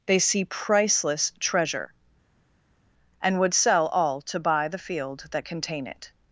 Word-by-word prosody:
They 190 -1 +4
see 195 +1 +3
priceless 200 -8 +2
treasure, - - -1 1.3
and 190 0 +1
would 185 -1 +2
sell 160 -3 +5
all 150 -7 0
to 180 +4 -6
buy 155 -2 +1
the 190 - -8
field 150 -6 -8
that 150 -5 -5
contain 160 -4 -7
it. - - -15
170 Hz, 145 wpm, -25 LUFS, 150-185 Hz, 1.3 s, sell